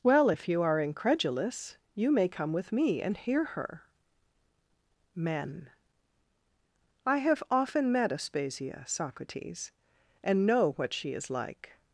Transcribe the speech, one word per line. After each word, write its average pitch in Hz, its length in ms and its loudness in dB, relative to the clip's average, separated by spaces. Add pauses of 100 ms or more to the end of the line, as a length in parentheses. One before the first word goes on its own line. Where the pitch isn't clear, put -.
Well, 269 280 6
if - 180 0
you 175 140 2
are 156 180 4
incredulous, 151 960 0 (180)
you 226 160 0
may 190 200 4
come 156 240 -4
with 180 180 -4
me 220 300 0
and 196 160 -2
hear 277 260 0
her. - 380 -8 (1300)
Men. 156 560 -6 (1400)
I 277 120 2
have 285 320 2
often 262 420 2
met 247 200 2
Aspasia, 139 760 -6
Socrates, - 840 -8 (520)
and 196 220 2
know 220 260 4
what 135 220 -4
she 139 180 -6
is - 180 -8
like. - 500 -8 (140)